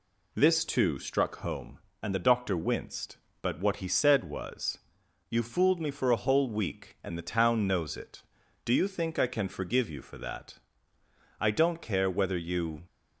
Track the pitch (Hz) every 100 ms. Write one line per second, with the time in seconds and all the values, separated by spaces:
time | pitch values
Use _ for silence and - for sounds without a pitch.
0 | _ _ _ 107 151 160 - - 95 67
1 | - - 87 - 90 73 58 65 _ _
2 | 107 95 120 123 - 90 95 107 - -
3 | - - _ _ 92 82 98 98 90 -
4 | 143 139 87 71 50 - - - _ _
5 | _ _ _ 117 117 170 185 180 156 -
6 | 127 110 - 139 131 107 87 - - -
7 | - 82 - 117 120 117 98 92 78 -
8 | - - _ _ _ _ - 131 196 -
9 | 165 156 127 - 98 - 90 127 104 71
10 | - 65 62 57 - - _ _ _ _
11 | _ _ _ _ 107 107 170 165 - 95
12 | 95 92 95 90 85 90 82 76 85 _
13 | _ _